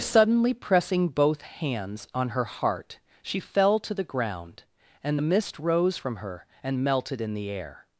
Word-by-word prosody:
Suddenly 235 +2 +5
pressing 180 -4 +2
both 145 +1 +2
hands 105 - -5
on 130 0 -1
her 125 +1 -1
heart, 105 - -3 0.2
she 195 - -3
fell 200 +2 +4
to 210 - -5
the 195 -2 -2
ground, 105 - -5 0.4
and 145 +1 0
the 150 +1 0
mist 200 +2 +1
rose 170 +3 +2
from 130 -7 -5
her 95 -3 -10 0.2
and 130 0 -1
melted 135 -2 0
in 110 -1 -3
the 105 -1 -5
air. 95 -8 -9
140 Hz, 175 wpm, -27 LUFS, 110-180 Hz, 0.4 s, Suddenly